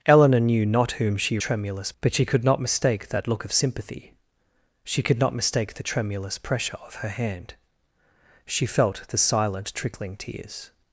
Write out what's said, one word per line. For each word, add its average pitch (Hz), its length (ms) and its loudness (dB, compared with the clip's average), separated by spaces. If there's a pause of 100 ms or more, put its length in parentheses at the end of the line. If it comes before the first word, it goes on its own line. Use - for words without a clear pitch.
Eleanor 147 320 8
knew 117 260 4
not 117 280 2
whom 104 220 0
she 107 220 -2
tremulous, 101 540 -4 (100)
but 127 120 2
she 131 120 2
could 120 180 0
not 135 160 4
mistake 120 480 0
that 101 200 -4
look 110 180 -2
of - 80 -6
sympathy; - 600 -4 (720)
she - 180 -2
could 123 160 2
not 127 160 2
mistake 117 420 -2
the - 80 -12
tremulous 101 540 -4
pressure - 480 -4
of - 100 -18
her - 120 -8
hand; 101 460 -6 (920)
she - 200 -2
felt 107 420 0
the - 100 -4
silent 104 560 0
trickling 98 440 -8
tears. - 540 -12 (200)